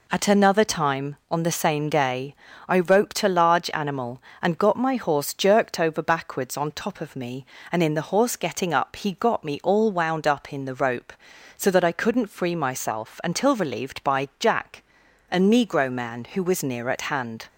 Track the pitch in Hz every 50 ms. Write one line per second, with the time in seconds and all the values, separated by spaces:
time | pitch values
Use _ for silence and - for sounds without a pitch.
0 | _ _ - 185 - 202 202 202 202 196 196 214 214 - - 170 151 143 135 135
1 | 139 143 143 _ _ _ 165 170 165 175 165 - - 170 151 147 147 151 160 151
2 | 139 131 127 127 135 143 _ _ - - - - - - 170 185 175 160 190 202
3 | 208 - - - - 202 185 175 170 170 170 175 - - - 156 147 143 139 135
4 | 123 120 123 - _ - - - - 180 165 - 202 208 - - 247 262 269 226
5 | - - 156 143 143 - - - - 190 202 226 - - - - 170 160 156 170
6 | 156 - 165 165 - - - - 127 - - 139 143 151 147 - - 208 - -
7 | 160 - - 135 123 120 127 135 131 _ - - - - - 175 170 156 151 156
8 | 147 - 190 202 240 240 - - - 165 - - - 175 151 131 - _ - -
9 | - 208 170 _ - 233 220 - - 151 143 - - - 196 214 220 220 190 175
10 | 165 160 165 156 143 151 143 139 - - 147 139 135 135 131 131 139 131 123 120
11 | _ - - _ - - - - - - - - - 202 180 185 175 170 170 -
12 | - 220 233 254 220 - - - - 175 175 170 147 127 131 - - 123 110 110
13 | 113 - - - - 170 165 - 233 277 285 220 180 139 113 107 123 135 - -
14 | _ 143 139 135 139 - _ _ - 220 180 - - _ - - _ _ _ _
15 | _ _ _ _ _ _ - 175 185 202 226 247 240 185 - 156 135 131 127 123
16 | 120 117 117 120 117 - - 196 180 170 185 - 160 135 123 120 117 127 120 -
17 | - - 151 135 120 117 113 113 - - _